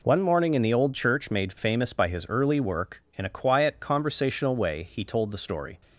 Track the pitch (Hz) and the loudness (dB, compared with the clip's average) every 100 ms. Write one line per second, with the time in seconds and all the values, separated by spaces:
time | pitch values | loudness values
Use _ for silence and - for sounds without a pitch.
0 | - 160 190 175 170 143 110 120 139 135 | 2 2 4 2 4 2 4 4 2 2
1 | 123 135 - 104 95 - 110 113 123 - | 0 0 0 -2 -2 -2 0 0 -2 0
2 | 90 87 87 113 139 147 110 85 92 - | 0 0 -2 0 2 0 0 -2 -6 -10
3 | _ - 95 - 135 135 147 - - 143 | _ -8 -8 -2 2 4 2 -2 -2 -2
4 | 151 - 135 - 135 127 90 76 87 - | 0 0 -2 0 -2 0 0 -2 -8 -10
5 | 98 117 110 101 - 82 67 90 _ | -4 -2 -2 -6 -6 -6 -8 -14 _